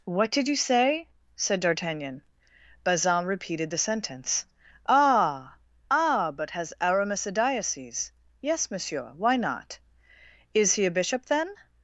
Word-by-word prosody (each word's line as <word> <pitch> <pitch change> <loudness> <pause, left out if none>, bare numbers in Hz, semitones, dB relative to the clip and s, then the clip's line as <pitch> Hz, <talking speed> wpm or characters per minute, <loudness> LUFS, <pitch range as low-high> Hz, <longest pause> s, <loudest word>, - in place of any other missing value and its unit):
"What 210 +5 +1
did 280 -1 +1
you 290 - +1
say?" 275 +5 +3 0.3
said 200 -3 +1
D'Artagnan. 160 -6 -2 0.6
Bazin 175 0 +3
repeated 170 -4 -4
the 170 +1 -4
sentence. 135 - -1 0.4
"Ah, 245 - +4 0.3
ah! 285 - +3
but 155 +2 -7
has 170 -2 -6
Aramis 200 +3 +1
a 200 - -5
diocese?" 210 - -1 0.3
"Yes, 320 -4 -1
monsieur. 170 -7 -6
Why 235 - +2
not?" 235 - -4 0.7
"Is 210 -3 +6
he 205 - +2
a 185 -1 -1
bishop, 245 +8 0
then?" 320 +7 0
195 Hz, 130 wpm, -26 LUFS, 165-255 Hz, 0.7 s, Is